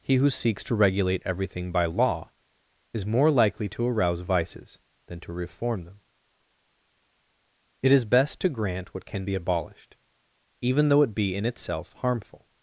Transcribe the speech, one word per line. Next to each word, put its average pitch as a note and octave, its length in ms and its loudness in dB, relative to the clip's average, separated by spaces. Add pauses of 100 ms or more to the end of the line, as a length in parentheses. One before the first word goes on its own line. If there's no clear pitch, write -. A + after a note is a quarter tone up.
He C3+ 140 0
who C3+ 140 4
seeks A2+ 360 -2
to A#2 100 0
regulate F#2+ 480 2
everything F2+ 480 -4
by F2 140 2
law, E2+ 460 -2 (640)
is G#2 120 -4
more B2 260 2
likely A2 380 2
to A#2+ 180 -4
arouse F2+ 340 0
vices F2+ 580 -4 (260)
than F2 160 -10
to - 100 -12
reform F2+ 540 -6
them. F#2+ 160 -20 (1800)
It C3+ 100 4
is C3 140 4
best B2 360 2
to F#3 80 2
grant G2 440 -4
what F#2 120 -8
can G2 200 -6
be F#2+ 120 -2
abolished, E2+ 600 -4 (640)
even C3+ 280 2
though C#3+ 140 6
it A#2+ 100 0
be G2 220 -2
in G2+ 100 -2
itself E2+ 480 -6
harmful. - 560 -6 (140)